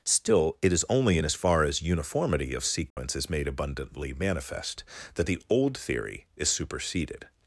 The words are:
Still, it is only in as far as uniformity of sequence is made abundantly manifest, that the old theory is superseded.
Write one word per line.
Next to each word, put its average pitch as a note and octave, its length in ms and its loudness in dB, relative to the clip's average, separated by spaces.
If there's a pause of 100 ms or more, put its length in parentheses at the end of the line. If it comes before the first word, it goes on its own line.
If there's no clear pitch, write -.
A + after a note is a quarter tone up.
Still, E2 600 4
it F#2 100 6
is E2 160 2
only A2+ 300 4
in D#2 80 2
as D2 80 -2
far E2+ 300 4
as C#2+ 180 0
uniformity D#2+ 720 0
of B1+ 100 -4
sequence - 520 -4
is C2+ 140 -6
made C#2+ 180 -2
abundantly C#2 680 -6
manifest, - 720 -4 (320)
that - 120 0
the - 240 -2
old C3 260 4
theory A1 600 -6
is - 140 0
superseded. - 800 -4 (180)